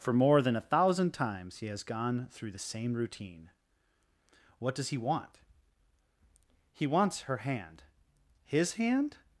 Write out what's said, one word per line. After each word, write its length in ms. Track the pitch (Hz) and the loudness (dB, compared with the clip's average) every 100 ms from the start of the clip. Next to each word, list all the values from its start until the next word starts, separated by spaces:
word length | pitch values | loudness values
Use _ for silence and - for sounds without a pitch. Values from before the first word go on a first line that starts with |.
For 120 | - | 2
more 280 | 123 135 147 | 4 6 6
than 140 | 127 | 4
a 60 | 113 | 0
thousand 500 | - 151 190 180 180 | 2 4 4 4 0
times 460 | - 120 98 90 - | 0 -4 -4 -10 -10
he 80 | 110 | -8
has 160 | 104 | -8
gone 440 | - 113 120 123 123 | -6 -4 -2 -2 -6
through 180 | - 113 | -10 -10
the 40 | 95 | -10
same 380 | - 110 120 | -10 -6 -4
routine." 560 | 117 117 - 98 82 82 _ _ _ _ _ _ _ _ _ _ _ | -2 -4 -6 -14 -14 -20 _ _ _ _ _ _ _ _ _ _ _
"What 160 | 123 | -6
does 160 | 131 131 | -4 -4
he 80 | 135 | -4
want?" 440 | 117 156 - _ _ _ _ _ _ _ _ _ _ _ _ _ _ | -2 -2 -4 _ _ _ _ _ _ _ _ _ _ _ _ _ _
"He 140 | - 147 | -4 0
wants 340 | 165 202 - | 4 2 0
her 160 | - 127 | -4 -4
hand." 460 | 120 127 82 80 - _ _ _ _ _ | -2 -4 -6 -18 -20 _ _ _ _ _
"His 300 | _ 147 175 | _ 2 2
hand?" 440 | - 233 262 294 - _ _ | 0 2 2 0 -6 _ _